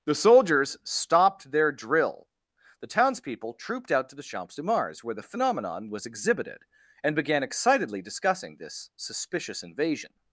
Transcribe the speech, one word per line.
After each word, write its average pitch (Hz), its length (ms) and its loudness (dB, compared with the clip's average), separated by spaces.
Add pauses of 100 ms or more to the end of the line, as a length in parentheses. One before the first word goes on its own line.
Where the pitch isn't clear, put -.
The 147 100 0
soldiers 175 680 6
stopped 175 680 2
their 151 200 4
drill; 135 560 -2 (520)
the - 100 -14
townspeople 151 640 0
trooped 247 380 -8
out 131 180 0
to 139 60 -20
the 139 80 -14
Champs 92 320 -10
de 147 100 -10
Mars 160 400 -2
where 117 120 -6
the 107 120 -12
phenomenon 113 600 -4
was 104 160 -8
exhibited 117 580 -4 (400)
and 151 140 0
began 147 260 0
excitedly 131 580 0
discussing 101 580 -4
this - 360 -14
suspicious - 680 -8
invasion. 120 520 -4 (200)